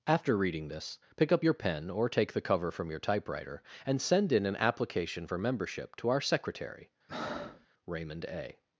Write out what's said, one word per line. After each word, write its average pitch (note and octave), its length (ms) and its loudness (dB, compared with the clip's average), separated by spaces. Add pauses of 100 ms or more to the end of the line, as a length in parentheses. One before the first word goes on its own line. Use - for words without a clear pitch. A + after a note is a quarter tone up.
After D#3 280 4
reading D#2+ 340 0
this - 280 -10 (180)
pick D3+ 160 4
up E3+ 140 4
your D#3+ 100 6
pen E2+ 360 0
or G#2+ 180 0
take A2 240 2
the G#2 100 -2
cover F2 300 2
from E2 180 -4
your D#2 100 -4
typewriter D2+ 640 -4 (240)
and C3+ 140 2
send F#3 320 4
in G2+ 140 6
an G2 100 0
application F#2 720 -2
for F2 140 -4
membership F#2+ 580 -4
to - 120 0
our C3+ 120 2
Secretary, - 720 -4 (920)
Raymond E2 440 -6
A. C#2 320 -8 (180)